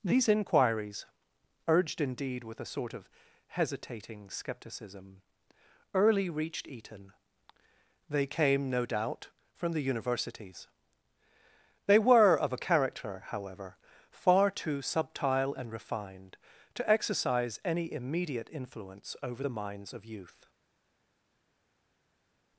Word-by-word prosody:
These 245 +6 +4
inquiries, 115 - +3 0.6
urged 165 0 +3
indeed 130 -2 -3
with 115 0 -11
a - - -6
sort - - -5
of - - -12 0.4
hesitating 105 -3 -5
scepticism, 95 -1 -9 0.7
early 195 0 +5
reached 155 -1 -4
Eton. 110 -6 -14 1.0
They 145 -1 +1
came, 140 -1 +2
no 125 -1 0
doubt, 110 0 -3 0.3
from 170 -1 -2
the 155 - 0
Universities. 115 - -3 1.2
They 205 +2 +8
were 220 -4 +9
of - - -1
a 125 - -2
character, 130 - 0
however, 95 -2 -8 0.3
far 190 +2 +5
too 155 -7 -4
subtile 135 -3 0
and 130 -5 -8
refined 95 -4 -8 0.4
to - - -4
exercise 125 - +2
any 165 -1 -2
immediate 135 -3 -3
influence 110 -9 -9
over 125 0 -6
the 140 - -1
minds 100 -4 -7
of 100 - -12
youth. 105 -6 -14
130 Hz, 110 wpm, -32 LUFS, 105-160 Hz, 1.2 s, were